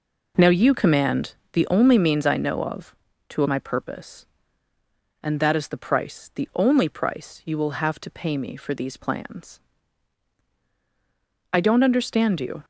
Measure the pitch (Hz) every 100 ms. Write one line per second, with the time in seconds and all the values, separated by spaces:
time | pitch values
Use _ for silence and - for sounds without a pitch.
0 | _ _ _ - 175 175 247 262 175 143
1 | 135 127 - _ _ - - 202 254 240
2 | 165 151 147 143 143 - - - - _
3 | _ _ _ - 143 139 - 127 - -
4 | - - _ _ _ _ _ _ _ _
5 | _ _ 151 151 151 156 147 139 - 139
6 | - - - - - - 214 294 165 -
7 | - - - - - 156 151 139 156 156
8 | - - 170 143 120 147 - 139 131 -
9 | - - - 180 - - _ _ _ _
10 | _ _ _ _ _ _ _ _ _ _
11 | _ _ _ _ _ 180 196 240 262 247
12 | - 226 226 180 123 -